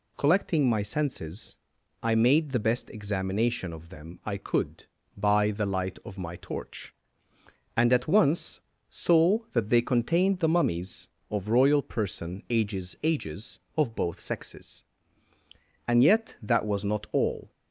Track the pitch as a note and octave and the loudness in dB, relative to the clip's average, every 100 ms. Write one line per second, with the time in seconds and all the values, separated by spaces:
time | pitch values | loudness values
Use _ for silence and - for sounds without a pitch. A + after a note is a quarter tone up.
0 | _ - C#3+ F#3+ - D#3 C3 A2 G2+ D3+ | _ -2 2 2 2 2 2 2 0 -2
1 | D3 - D#2+ G2 - - _ _ _ _ | -2 -2 -8 -6 -10 -12 _ _ _ _
2 | A2+ A2+ A#2 D3+ D3+ C3 A2 A#2+ - A2 | 0 2 4 2 0 0 0 -2 -4 -10
3 | G2+ G2 F#2+ G2 A#2 - F2+ E2 E2 D#2 | -4 -2 -2 0 0 0 -6 -8 -10 -12
4 | D#2+ F2 - G2+ - D3+ D#2 D#2+ - _ | -12 -10 -8 -8 -2 -2 -2 -8 -20 _
5 | _ - G#2 G#2 G#2+ G#2 G2+ F#2+ F#2 - | _ -2 2 2 2 0 -2 -2 -4 -6
6 | G#2+ F#2+ F2 E2+ - - - - - _ | -10 -6 -6 -8 -6 -6 -6 -14 -16 _
7 | _ _ _ _ - _ _ - A#2+ B2 | _ _ _ _ -20 _ _ 0 4 2
8 | - G3 D3 E3 - - _ _ _ - | 4 4 4 2 -4 -8 _ _ _ -6
9 | - E3 E3+ A3 - A#2+ G#2 A#2+ A#2+ B2 | 2 4 4 2 0 -4 2 2 4 0
10 | A#2 E3+ F#3+ F#3 D#3+ E3+ C3+ E2+ F#2+ - | 2 2 2 2 2 2 2 0 -4 -6
11 | - _ _ G#2+ F#2+ A#2 C#3 D3 - - | -8 _ _ -4 2 4 4 2 0 -2
12 | G2+ - E2+ F#2+ - A#2 G#2+ G2 F2+ - | -2 -2 -4 -8 -2 0 0 -2 -4 -2
13 | D#3+ D#3 D#2+ E2+ - - _ - C3 A2 | -2 -2 -4 -6 -6 -8 _ -2 -2 0
14 | F2 E2+ - A2 - - - - _ _ | -4 -4 -6 -4 -6 -8 -12 -12 _ _
15 | _ _ _ _ _ - _ _ - A#2+ | _ _ _ _ _ -20 _ _ 0 4
16 | C#3 A3+ - - G#2 A#2 G#2 G2+ G2+ G#2 | 6 4 -2 -16 -2 -2 0 -2 -2 -4
17 | - C#3+ G#2 G#1 - _ _ | -2 0 0 -2 -12 _ _